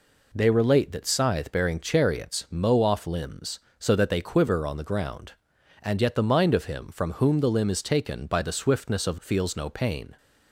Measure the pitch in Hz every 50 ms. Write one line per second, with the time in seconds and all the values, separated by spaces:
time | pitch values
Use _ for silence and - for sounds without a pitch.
0 | _ _ _ _ _ _ - 101 110 113 113 117 113 123 139 143 104 - - 80
1 | - - - - 135 131 98 78 73 - - 87 90 87 82 80 - - - 160
2 | 147 98 73 58 - - - - - _ 80 85 90 113 123 120 110 107 104 -
3 | - 87 85 87 73 64 52 - - - - - _ _ _ _ - - 104 95
4 | 101 - 95 87 - - - 170 165 120 92 82 76 73 71 73 78 80 101 104
5 | 85 67 58 50 - - - _ _ _ _ _ _ _ - - - 104 104 98
6 | 117 120 - - 110 110 127 156 185 175 123 90 - - 76 65 58 - - -
7 | 92 82 80 - 123 139 151 151 139 123 110 110 107 101 92 - - - 151 151
8 | - - 73 58 71 - 85 85 78 80 - - - 135 135 - - - 104 95
9 | - 92 82 80 - - 104 95 92 87 - 78 73 76 _ - 127 117 82 67
10 | 55 - - _ _ _ _ _ _ _